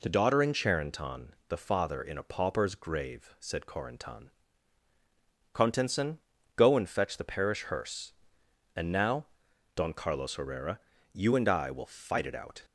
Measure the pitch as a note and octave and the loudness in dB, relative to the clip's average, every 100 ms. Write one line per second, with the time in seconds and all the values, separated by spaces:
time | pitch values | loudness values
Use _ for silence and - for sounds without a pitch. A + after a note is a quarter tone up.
0 | A2+ G2 A2+ C#3 C#3+ C#3+ A2 E2+ D2+ - | 2 4 6 4 2 2 2 2 0 -6
1 | C#2 B1+ B1+ - _ - - F#2+ D#2 C#2 | -8 -8 -14 -20 _ -8 0 0 2 -4
2 | - C#2+ - - F#2 A2 G2+ F#2+ - D#2 | -8 -10 -8 0 0 2 0 -2 -4 -2
3 | C2+ B1 - - - - - - C#2 - | -4 -10 -18 -16 -8 -8 -6 -10 -10 -12
4 | - A2+ - _ _ _ _ _ _ _ | -12 -14 -18 _ _ _ _ _ _ _
5 | _ _ _ _ _ - A#2 B2 B2+ - | _ _ _ _ _ 2 2 4 0 0
6 | C#3+ D#3+ _ _ _ - B2 C#3 F#2 - | -4 -6 _ _ _ 6 8 8 0 -2
7 | G2+ - - - G2+ G#2+ - D2 - - | -2 -2 -8 -2 -2 -2 -4 -6 -6 -12
8 | - _ - _ _ _ _ - E2+ F#2+ | -14 _ -20 _ _ _ _ -4 0 2
9 | G#2+ C#3 - _ _ _ _ - E2 - | 2 0 -4 _ _ _ _ -4 -2 -2
10 | - C#2+ C2+ - C2+ C2 D2 G#2+ _ _ | -2 -2 -4 -6 -6 -6 -6 -6 _ _
11 | _ - G#2 C3 G#2+ F2 C#2 - - - | _ 0 2 4 4 2 0 -6 -10 -14
12 | - A#2 - - - - - | -2 -2 -2 -8 -12 -18 -20